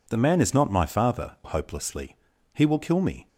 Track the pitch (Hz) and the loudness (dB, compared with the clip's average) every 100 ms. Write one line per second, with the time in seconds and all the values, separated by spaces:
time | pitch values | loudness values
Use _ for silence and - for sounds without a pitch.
0 | _ 113 139 180 113 131 113 98 80 104 | _ 0 2 4 4 2 2 2 0 0
1 | 123 - - - - 80 - 76 - 73 | 0 0 -8 -12 -6 -6 -4 -10 -8 -8
2 | 67 _ _ _ _ - 151 151 - 170 | -12 _ _ _ _ 0 0 0 0 0
3 | 170 64 - | 0 -4 -16